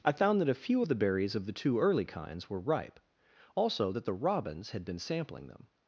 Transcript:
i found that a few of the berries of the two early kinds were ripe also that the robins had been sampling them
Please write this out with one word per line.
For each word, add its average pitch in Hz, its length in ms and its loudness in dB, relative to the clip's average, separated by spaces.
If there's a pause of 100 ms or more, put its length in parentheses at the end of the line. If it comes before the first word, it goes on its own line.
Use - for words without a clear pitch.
i 147 80 6
found 202 300 4
that 151 80 4
a 127 60 2
few 247 260 2
of 233 80 2
the 147 80 2
berries 98 400 2
of 98 100 -2
the 104 80 -6
two 120 280 2
early 160 240 4
kinds 82 440 -10
were 95 120 -6
ripe 120 400 -4 (540)
also 185 380 0
that 113 140 -6
the 101 80 0
robins 107 580 -4
had 92 120 -6
been 90 140 -6
sampling 131 500 -6
them - 200 -18 (200)